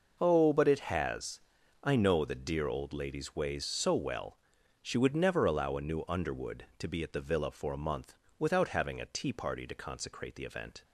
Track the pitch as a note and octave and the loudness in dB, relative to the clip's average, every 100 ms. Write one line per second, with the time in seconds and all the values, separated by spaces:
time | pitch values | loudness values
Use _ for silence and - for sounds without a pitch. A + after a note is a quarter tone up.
0 | _ _ F3 E3+ D#3 D3+ C#3+ C#3 - E2 | _ _ 6 8 8 8 6 4 2 0
1 | C2 A1+ - - _ _ _ _ C#3+ C3+ | 0 -4 -8 -12 _ _ _ _ 2 6
2 | G2 E2+ C2+ C2 C2 D#2+ D2 B1+ C#2+ C#2+ | 6 6 2 -4 -2 -2 0 -2 -4 -6
3 | C#2+ C#2 C2+ - C#2+ C#2+ - - F#3 D3 | -6 -8 -8 -4 -4 -4 -6 -2 0 0
4 | C#2 A#1 G1+ _ _ _ _ _ - A#2+ | 0 -4 -6 _ _ _ _ _ -2 2
5 | C3+ D3+ F#3 F3 G2+ D2+ C#2 C#2 D2 D#2+ | 2 4 2 4 2 2 -2 -4 -4 -4
6 | - F2 D2+ C2 A#1+ A#1 - _ E2 E2+ | -2 -4 -2 -6 -8 -10 -16 _ -6 -4
7 | D#2 D2+ C#2 D#2+ C#2+ - D2+ C#2 D2+ C#2+ | -4 -6 -2 0 0 -4 -6 -4 -2 -4
8 | - - _ _ D#3 F#3 F3 D#3 G#2+ B1+ | -6 -20 _ _ -2 0 0 -2 -2 -6
9 | - - D3+ - C#2+ B1+ B1+ - - C2 | -10 -6 -6 -4 -6 -6 -10 -12 -10 -10
10 | - - B1 B1+ B1+ A#1+ A1 - _ | -12 -10 -12 -10 -10 -10 -12 -16 _